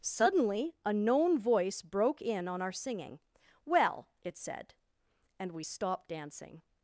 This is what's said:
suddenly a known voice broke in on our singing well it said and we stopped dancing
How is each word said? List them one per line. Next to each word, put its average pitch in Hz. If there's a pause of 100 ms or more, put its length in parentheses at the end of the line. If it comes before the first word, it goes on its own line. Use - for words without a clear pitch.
suddenly 311 (100)
a 208
known 262
voice 196
broke 202
in 196
on 180
our 185
singing 185 (460)
well 294 (160)
it 180
said - (640)
and 185
we 165
stopped -
dancing 156 (220)